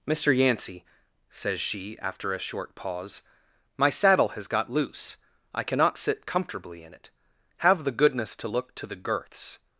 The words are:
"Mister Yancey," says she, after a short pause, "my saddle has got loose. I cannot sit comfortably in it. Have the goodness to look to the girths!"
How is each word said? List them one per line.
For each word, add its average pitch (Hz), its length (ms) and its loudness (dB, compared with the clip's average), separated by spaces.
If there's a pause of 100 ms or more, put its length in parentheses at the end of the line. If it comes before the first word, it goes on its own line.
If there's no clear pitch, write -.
"Mister 151 260 2
Yancey," 123 500 2 (460)
says 95 320 -4
she, 101 380 -6
after 95 340 -4
a 92 60 -4
short - 340 -6
pause, 92 480 -6 (560)
"my 139 140 4
saddle 165 380 6
has 101 180 -8
got 110 240 0
loose. - 480 -4 (360)
I 113 80 -4
cannot 147 360 2
sit - 300 -2
comfortably 87 580 -4
in 80 100 -16
it. - 160 -20 (480)
Have 170 260 4
the 135 80 0
goodness 123 440 2
to - 120 -6
look 113 280 -4
to - 120 -10
the 98 100 -8
girths!" - 640 -6 (200)